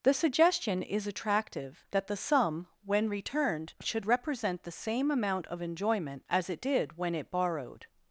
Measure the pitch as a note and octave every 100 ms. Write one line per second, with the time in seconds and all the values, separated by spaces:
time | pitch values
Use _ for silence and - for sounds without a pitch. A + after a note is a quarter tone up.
0 | C4 C#4 D#4+ B3 E4+ - - F#3 - G#3
1 | G3+ G3 G#3+ G#3 A3 D#3 C3+ - _ G3
2 | G3 G3+ - C#4+ F3+ D#3 F3 _ G3 G3+
3 | A3 G3+ - D4 C4+ D#3+ D#3+ - - A3+
4 | F#3+ B3 D#4 C4+ G3+ F3+ E3+ - - A#3
5 | C#4+ C#4 G3+ F#3+ - E3+ E3+ E3 G#3 G#3+
6 | D3+ C3+ - F#3 E3+ D3+ C4 C4+ C#3+ D#3
7 | F3 E3 - F3+ F3+ D#3+ A#2+ - - _
8 | _